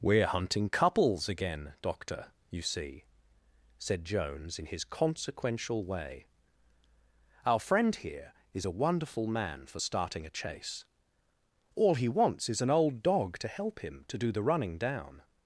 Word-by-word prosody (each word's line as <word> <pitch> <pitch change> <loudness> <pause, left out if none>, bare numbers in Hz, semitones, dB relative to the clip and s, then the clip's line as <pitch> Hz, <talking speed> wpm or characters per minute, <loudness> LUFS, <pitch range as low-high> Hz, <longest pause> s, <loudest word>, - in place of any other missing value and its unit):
"We're 105 +1 +7
hunting 100 +3 +1
couples - - +4
again, 75 -6 -4
Doctor, - - -5 0.2
you 85 -1 -7
see," 70 -4 -4 0.7
said 85 - -2
Jones 80 -4 -3
in 80 - -9
his 80 +1 -5
consequential 130 - -1
way. 95 -3 -7 1.2
"Our 115 -2 +5
friend 215 - +4
here - - -10 0.2
is 95 +1 -4
a 95 - -1
wonderful 145 - 0
man 90 -12 -3
for - - -9
starting 80 - -2
a - - -12
chase. - - -7 0.9
All 200 -6 +6
he 125 -3 +1
wants 115 - +3
is 115 0 0
an 125 - +2
old 150 -5 +4
dog 190 - +2
to - - -4
help 210 +1 -5
him 70 0 -11
to - - -5
do 120 -1 +1
the 105 -1 -2
running 85 -4 +1
down." - - -4
105 Hz, 150 wpm, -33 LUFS, 85-140 Hz, 1.2 s, We're